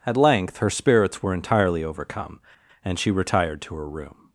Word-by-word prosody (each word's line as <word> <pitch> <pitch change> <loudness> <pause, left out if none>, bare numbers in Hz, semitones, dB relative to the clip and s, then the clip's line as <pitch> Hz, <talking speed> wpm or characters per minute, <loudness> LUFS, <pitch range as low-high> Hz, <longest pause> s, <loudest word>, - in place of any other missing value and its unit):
At 120 0 -2
length, 135 - +4
her - - 0
spirits - - +2
were 95 -2 -2
entirely 90 -2 +1
overcome, 80 -1 -9 0.5
and 90 -2 -4
she 105 - +1
retired 85 -5 0
to 80 - -11
her 75 -1 -9
room. 75 -2 -13
90 Hz, 180 wpm, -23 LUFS, 80-100 Hz, 0.5 s, length